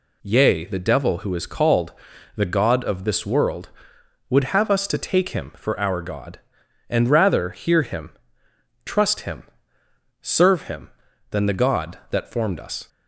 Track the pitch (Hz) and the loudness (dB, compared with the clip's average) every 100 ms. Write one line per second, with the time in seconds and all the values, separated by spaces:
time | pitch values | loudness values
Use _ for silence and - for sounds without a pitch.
0 | _ _ 101 117 135 85 80 98 92 127 | _ _ 0 4 4 4 -2 -2 2 2
1 | 131 87 101 87 - - 156 107 82 - | 2 0 -2 -4 -6 0 2 2 0 -12
2 | - - - - 95 98 110 127 - 92 | -20 -20 -14 -4 0 2 2 2 0 -2
3 | 95 101 101 131 104 85 - - - _ | -2 -4 -2 0 0 -2 -12 -20 -20 _
4 | _ _ _ 135 127 190 214 196 - 147 | _ _ _ 0 2 0 0 -2 0 -6
5 | - 185 180 92 67 - - 98 101 90 | 0 -2 0 -6 -8 -8 -6 -2 -2 -2
6 | 80 71 58 92 _ _ _ _ _ 120 | -6 -10 -12 -18 _ _ _ _ _ 0
7 | 120 151 190 120 90 - - 170 131 82 | 4 4 4 2 -2 -6 0 0 0 -8
8 | 73 _ _ _ _ _ _ _ - - | -10 _ _ _ _ _ _ _ -4 0
9 | 208 - - 71 - _ _ _ _ _ | 0 -2 -6 -10 -14 _ _ _ _ _
10 | _ _ - - 185 175 - 78 76 _ | _ _ -6 4 4 4 -4 -12 -12 _
11 | _ _ _ 104 101 95 127 107 80 - | _ _ _ 0 0 2 0 0 -4 -12
12 | - 98 - 120 110 85 - - - _ | -4 -4 -4 -4 -2 -4 -8 -12 -14 _